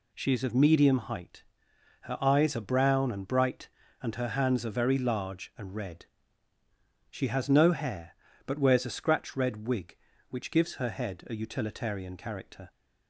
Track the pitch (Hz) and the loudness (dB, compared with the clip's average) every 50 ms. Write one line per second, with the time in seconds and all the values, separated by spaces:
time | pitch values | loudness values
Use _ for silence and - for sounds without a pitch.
0 | _ _ _ - - 143 131 113 127 123 117 127 143 156 160 147 147 139 131 123 | _ _ _ -6 -2 0 0 0 0 0 4 4 6 6 6 6 6 6 4 2
1 | - - 120 92 87 _ - - _ _ _ _ _ _ _ _ _ _ _ _ | 0 -4 -8 -8 -8 _ -20 -20 _ _ _ _ _ _ _ _ _ _ _ _
2 | - - 123 - 139 135 139 143 151 147 - 120 98 98 127 131 135 135 135 135 | -8 -8 -6 0 2 2 4 4 2 2 0 -6 -4 0 2 2 4 4 4 2
3 | 135 131 104 101 95 - 127 127 131 127 - _ - _ _ _ _ _ _ _ | 0 0 -2 -4 -4 0 2 2 2 0 -2 _ -18 _ _ _ _ _ _ _
4 | - 117 110 123 123 117 104 139 135 131 127 120 113 117 101 123 120 127 135 135 | -6 -6 -4 -4 -6 -4 -2 0 2 2 2 0 0 -2 -2 0 0 2 0 0
5 | 127 123 113 104 95 95 95 92 - - _ - 104 95 95 107 104 92 82 82 | 0 0 0 0 -2 -4 -8 -10 -14 -16 _ -12 -10 -8 -8 -8 -8 -8 -10 -14
6 | - _ _ _ _ _ _ _ _ _ _ _ _ _ _ _ _ _ _ _ | -20 _ _ _ _ _ _ _ _ _ _ _ _ _ _ _ _ _ _ _
7 | _ _ - - - - 120 135 120 - 139 147 160 175 175 139 156 131 104 87 | _ _ -6 -4 -4 -2 -2 -2 2 4 6 6 6 6 4 2 -4 -6 -6 -8
8 | 82 - _ _ _ _ _ _ _ - 143 151 139 131 127 120 - 123 - - | -10 -16 _ _ _ _ _ _ _ -6 -2 2 4 4 4 4 2 -4 -10 -4
9 | - - 156 - - - - 135 131 127 107 107 107 117 127 104 87 - - _ | 0 0 0 0 0 -8 -4 -2 -2 -2 -2 -4 -4 -2 -2 -4 -4 -10 -20 _
10 | _ _ _ _ _ _ - 127 - - - 160 165 165 - - 131 117 98 - | _ _ _ _ _ _ -10 -8 -8 0 0 0 0 0 -4 -6 -6 -4 -4 -4
11 | 127 104 92 - - - 117 107 110 - - 143 113 110 - - 123 110 104 98 | -4 -6 -6 -8 -8 -8 -6 -6 -6 -4 -4 -4 -4 -4 -4 -4 -4 -4 -4 -4
12 | 92 92 92 - - 117 107 95 - _ - - 110 - _ _ _ _ _ _ | -6 -8 -10 -8 -8 -8 -8 -8 -10 _ -16 -18 -18 -18 _ _ _ _ _ _
13 | _ | _